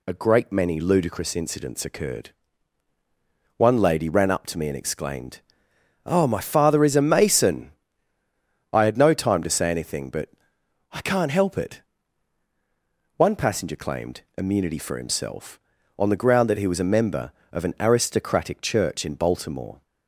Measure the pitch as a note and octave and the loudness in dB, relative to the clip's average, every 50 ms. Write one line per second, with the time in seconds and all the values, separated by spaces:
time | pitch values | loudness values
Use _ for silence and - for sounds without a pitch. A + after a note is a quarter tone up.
0 | _ - F2+ - - A2 A2 A#2+ - _ F#2+ F#2+ F2+ F2 E2 D#2 D#2+ F2+ G2 F#2+ | _ -10 -10 -2 2 4 4 4 2 _ -2 -2 0 0 -2 -2 0 2 2 2
1 | E2+ E2+ - - E2 - - F2 E2 - - - - B1+ A#1 - - C#2+ - - | 2 -2 -6 -6 -8 -6 -6 -6 -6 -6 -8 -10 -10 -10 -10 -10 -12 -12 -8 -8
2 | D#2 C2+ B1 G#1+ - - _ _ _ _ _ _ _ _ _ _ _ _ _ _ | -8 -8 -8 -10 -12 -16 _ _ _ _ _ _ _ _ _ _ _ _ _ _
3 | _ _ _ _ _ _ _ _ _ _ _ _ A2+ A#2+ B2+ A#2 G2 F2 D#2+ D#2+ | _ _ _ _ _ _ _ _ _ _ _ _ 4 4 6 4 2 2 2 0
4 | D#2+ D#2+ D#2+ G2+ G2 F#2+ F#2+ - _ - - F2 D#2 D2 C#2 C2+ - - - - | -2 0 2 2 2 2 0 -2 _ -10 -6 -6 -4 -4 -6 -6 -8 -8 -8 -6
5 | D#2+ C#2+ C#2 B1+ B1+ B1+ - - _ _ _ _ _ _ _ _ _ _ _ _ | -6 -8 -8 -8 -12 -14 -18 -20 _ _ _ _ _ _ _ _ _ _ _ _
6 | _ - - F3+ D#3+ B2+ A2 F#2+ - - - D#3 D3 D3+ D3 D3+ D3+ D3 C3 D3 | _ 0 2 2 2 2 0 -2 -4 0 2 4 4 6 6 6 4 4 4 2
7 | C#3 D3+ E3+ F#3+ G#3 G3+ - - B2 G2 D#2 B1 B1 C#2 _ _ _ _ _ _ | 4 4 4 4 4 4 4 2 2 2 0 -2 -10 -16 _ _ _ _ _ _
8 | _ _ _ _ _ _ _ _ _ _ _ _ _ _ - A2 G#2+ A2 G#2+ A#2+ | _ _ _ _ _ _ _ _ _ _ _ _ _ _ 2 2 2 4 4 6
9 | C#3 D#3+ D#3 - - A#2+ G2+ E2+ D#2+ E2 - - F2+ E2+ E2+ E2 D#2+ - - D2 | 6 6 6 2 2 2 2 2 0 -2 -2 0 0 0 0 -2 -4 -6 -8 -8
10 | C2+ C2 C2 D#2 - _ _ _ _ _ _ _ _ _ _ _ _ _ - - | -8 -6 -8 -8 -8 _ _ _ _ _ _ _ _ _ _ _ _ _ -14 -10
11 | - - F#3+ F#3+ E3+ C#3 C#3 F#3+ G3 F#3+ - - D2 - - - _ _ _ _ | -6 -4 -2 -2 -2 0 2 0 0 0 0 -6 -6 -6 -10 -20 _ _ _ _
12 | _ _ _ _ _ _ _ _ _ _ _ _ _ _ _ _ _ _ _ _ | _ _ _ _ _ _ _ _ _ _ _ _ _ _ _ _ _ _ _ _
13 | _ _ _ - D#3 G3+ A3 - - A#2 F#2+ - - D#2 D2+ - - - C2+ B1 | _ _ _ 2 2 2 4 0 -2 -2 -2 -2 -8 -8 -10 -8 -6 -6 -6 -6
14 | A#1 A#1+ - - _ _ _ - F#2+ F#2+ G2+ G2+ F#2+ E2 D#2+ D2+ - - C2 B1 | -8 -10 -14 -16 _ _ _ -6 -2 0 0 0 0 -2 -6 -8 -8 -8 -10 -10
15 | B1 - - - - G#1 G1+ - - - - _ _ _ _ _ _ _ _ - | -6 -6 -6 -6 -6 -8 -10 -12 -16 -18 -20 _ _ _ _ _ _ _ _ -2
16 | G2+ G#2 G#2 F#2 - B2+ B2 B2 A#2+ A2 G#2 G2 G2+ F#2+ F2+ E2+ F2+ F#2 G#2 A2 | 0 0 0 2 4 4 4 4 4 2 0 -2 0 -2 -2 0 0 2 2 2
17 | A#2 G#2 D2+ C2+ A#1+ C2 _ _ _ _ - F2 E2 F2+ - _ G2+ A2+ A#2+ A#2 | 2 0 -2 -6 -8 -10 _ _ _ _ -8 -4 -4 -4 -4 _ 2 2 4 2
18 | - - - G#2+ - - - F2+ - - - _ - - - A2 F#2 D#2 - - | 2 -2 -2 -4 -2 0 -2 -2 -2 -4 -10 _ -6 -2 0 0 0 0 -2 -6
19 | - D#2 D2 - E2 F2 F2+ - - D#2+ D2 C2 A#1+ G1+ - _ _ _ _ _ | -8 -8 -4 0 0 0 0 0 -4 -10 -10 -10 -10 -12 -16 _ _ _ _ _
20 | _ | _